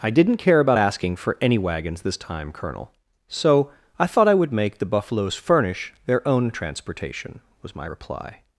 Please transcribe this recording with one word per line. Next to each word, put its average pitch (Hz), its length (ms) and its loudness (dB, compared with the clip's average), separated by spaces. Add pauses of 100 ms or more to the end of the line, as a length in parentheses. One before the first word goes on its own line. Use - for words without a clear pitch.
"I 113 60 0
didn't 175 280 4
care 175 220 4
about 135 200 4
asking 98 400 0
for - 240 -4
any 120 160 4
wagons 82 440 -2
this 95 160 -4
time, 78 360 -10
Colonel; - 400 -10 (340)
so 143 440 2 (280)
I 180 80 2
thought 214 220 4
I 202 60 6
would 170 180 2
make 104 260 0
the 107 60 -2
buffaloes 101 500 -2
furnish 123 580 0 (120)
their 123 220 0
own 123 240 0
transportation," - 880 -10 (220)
was - 140 -14
my 73 100 -10
reply. - 580 -12 (180)